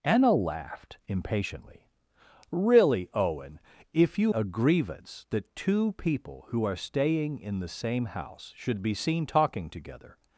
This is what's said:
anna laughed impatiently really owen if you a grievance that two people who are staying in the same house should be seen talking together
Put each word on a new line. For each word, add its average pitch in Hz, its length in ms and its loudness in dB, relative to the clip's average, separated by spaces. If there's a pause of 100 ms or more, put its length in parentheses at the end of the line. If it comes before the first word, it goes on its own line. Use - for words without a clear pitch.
anna 233 300 6
laughed 80 720 -2
impatiently - 800 -4 (640)
really 175 640 6
owen 76 460 -2 (340)
if 165 240 2
you 214 160 2
a 113 100 0
grievance 110 840 -2
that - 240 -4
two 208 380 0
people 131 560 -6
who 117 160 -2
are 98 120 -2
staying 151 640 -2
in 98 220 -4
the 87 80 -4
same 120 380 -4
house - 500 -12
should 107 260 -4
be 104 140 0
seen 165 320 -2
talking 113 420 0
together - 480 -16 (200)